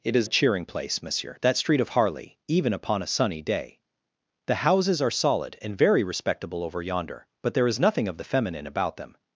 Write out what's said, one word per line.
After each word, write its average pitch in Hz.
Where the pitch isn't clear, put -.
It 120
is 113
a 107
cheering 107
place, -
monsieur, -
that 127
street 147
of 113
Harley, 104
even 151
upon 98
a 85
sunny 90
day. 78
The 107
houses 175
are 123
solid 95
and 107
very 160
respectable 90
over 85
yonder, 87
but 117
there 123
is 113
nothing 131
of 82
the -
feminine 90
about 82
them. 67